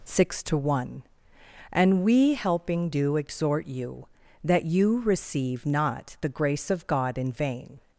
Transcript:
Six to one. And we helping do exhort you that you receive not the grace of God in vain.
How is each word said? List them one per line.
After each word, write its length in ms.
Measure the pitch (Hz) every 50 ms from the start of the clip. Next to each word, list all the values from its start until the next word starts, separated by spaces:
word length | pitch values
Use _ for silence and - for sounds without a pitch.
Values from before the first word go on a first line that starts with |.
| -
Six 380 | - - - 185 - - - -
to 140 | - 160
one. 460 | 147 139 147 143 131 123 127 - 135 - _ _ _ _ _ - - - - - - - -
And 300 | - - 185 190 190 185
we 320 | 180 214 240 254 269 285 294
helping 560 | 254 - 196 170 170 - - 170 170 170 165
do 280 | 147 143 143 143 147
exhort 500 | 151 147 - - - 156 147 147 151 -
you 400 | - 131 127 123 123 127 127 127 _ _ _ _ - - _ -
that 220 | 151 175 180 -
you 380 | 160 165 185 196 208 226 247 240
receive 640 | 214 190 - - - - 143 131 127 127 127 -
not 500 | 147 143 147 151 139 120 131 - - - -
the 100 | - 147
grace 400 | 127 - 156 143 147 143 - -
of 160 | 190 170 -
God 320 | - 160 135 127 127 123 135
in 140 | 131 131
vain. 480 | 120 - 151 135 123 123 143 - 147 139 _ _ _